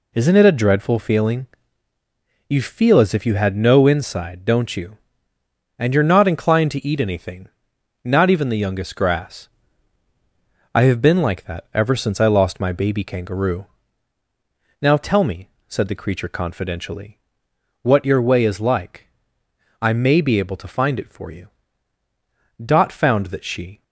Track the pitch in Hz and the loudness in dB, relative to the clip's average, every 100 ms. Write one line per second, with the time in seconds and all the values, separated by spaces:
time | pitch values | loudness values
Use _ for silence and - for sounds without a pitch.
0 | _ 117 131 196 202 139 104 98 - 117 | _ -2 2 6 6 4 2 2 0 -4
1 | - 107 110 123 131 _ _ _ _ _ | 0 0 0 -4 -8 _ _ _ _ _
2 | _ _ _ _ _ 143 113 - 233 180 | _ _ _ _ _ -4 -4 0 4 6
3 | 107 107 117 101 104 101 117 135 139 147 | 4 0 -2 0 -2 2 4 6 6 2
4 | 131 95 87 90 95 117 117 - 87 110 | -2 -8 -10 -8 -2 -2 -2 -8 -10 -16
5 | _ _ _ _ _ _ _ - 123 139 | _ _ _ _ _ _ _ -6 -2 0
6 | 151 185 196 160 - 160 156 143 143 147 | 4 4 4 0 0 0 0 -4 -6 -4
7 | 104 87 - 90 95 _ _ _ _ _ | -4 -6 -10 -16 -20 _ _ _ _ _
8 | 123 139 185 180 135 110 98 95 92 - | -2 0 2 0 0 -2 -4 -6 -10 -2
9 | 92 85 - - - _ _ _ _ _ | -2 -2 -6 -20 -20 _ _ _ _ _
10 | _ _ _ _ _ _ _ - 131 120 | _ _ _ _ _ _ _ 2 2 4
11 | 143 180 131 92 - 85 _ 107 110 131 | 2 2 0 -4 -8 -14 _ -2 -2 -2
12 | 113 98 110 104 95 - 92 90 101 101 | -4 0 2 4 2 -2 -6 -4 -4 -4
13 | 95 92 90 95 98 87 92 _ _ _ | -8 -10 -8 -4 -4 -4 -10 _ _ _
14 | _ _ _ _ _ _ _ _ 147 147 | _ _ _ _ _ _ _ _ 0 0
15 | - 202 151 87 92 _ _ - 101 101 | 0 0 0 -6 -14 _ _ -4 -4 -4
16 | - 92 90 - 87 - 90 87 - 98 | -6 -6 -8 -8 -8 -6 -8 -8 -10 -12
17 | 104 _ _ _ _ _ _ _ 120 143 | -14 _ _ _ _ _ _ _ 2 2
18 | 139 135 117 127 110 98 110 120 87 - | 2 0 2 2 2 -2 -4 -4 -6 -20
19 | _ _ _ _ _ _ _ _ 113 117 | _ _ _ _ _ _ _ _ -2 0
20 | 131 160 139 107 95 95 95 - 135 120 | 2 2 2 -2 -2 -8 -8 -4 -4 -4
21 | - - 87 85 90 _ _ _ _ _ | -10 -16 -16 -16 -20 _ _ _ _ _
22 | _ _ _ _ _ _ 117 156 - - | _ _ _ _ _ _ 0 2 2 0
23 | 147 110 92 - - - 90 104 _ | 0 0 -4 -10 -10 -12 -12 -16 _